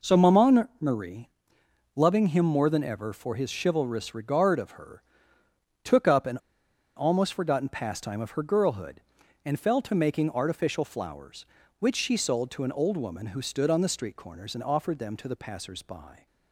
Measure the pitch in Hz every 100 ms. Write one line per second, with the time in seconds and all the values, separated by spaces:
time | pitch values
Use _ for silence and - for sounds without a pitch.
0 | - 180 180 196 254 247 214 _ 151 113
1 | 90 101 120 _ _ _ _ _ _ -
2 | 160 208 202 170 170 147 151 156 139 104
3 | 107 101 127 110 131 - 180 160 127 113
4 | - 113 110 143 190 156 98 - 76 -
5 | _ _ _ _ _ _ _ _ - 254
6 | - 139 127 123 _ _ _ _ _ -
7 | 147 185 196 - 160 139 131 - 110 104
8 | - 104 113 - 151 208 190 104 76 69
9 | _ _ _ _ 143 143 208 269 - 196
10 | 151 151 156 123 151 160 156 - 147 120
11 | 87 71 69 - - _ _ _ 233 -
12 | - 233 - 120 127 - 131 139 170 190
13 | 110 82 110 101 - - 147 165 185 -
14 | 110 - 90 80 101 120 120 147 - 147
15 | 110 107 127 127 - 98 - 92 - 90
16 | 71 - _ _ _